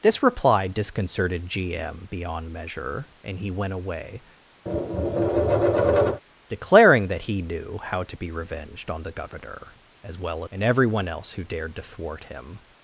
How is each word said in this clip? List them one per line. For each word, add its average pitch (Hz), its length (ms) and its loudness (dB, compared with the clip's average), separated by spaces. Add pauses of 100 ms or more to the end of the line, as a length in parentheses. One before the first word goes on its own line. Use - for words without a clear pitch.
This - 220 4
reply 120 440 4
disconcerted 92 760 0
G 87 320 -4
M 80 320 -8
beyond 82 420 -6
measure 80 580 -8 (140)
and 95 140 -8
he 98 140 -4
went 95 220 -2
away, 90 500 -6 (2250)
declaring 143 580 8
that 87 140 -2
he 101 180 -2
knew 85 420 -6
how 92 220 -4
to - 120 -10
be 87 140 -8
revenged 80 600 -8
on 80 140 -6
the 80 80 -8
governor, - 680 -14 (260)
as 87 160 -12
well 85 340 -4
and 98 100 -4
everyone 110 460 4
else 80 260 -6
who 90 100 -6
dared 80 320 -8
to 78 60 -8
thwart 80 440 -10
him. 71 340 -14 (240)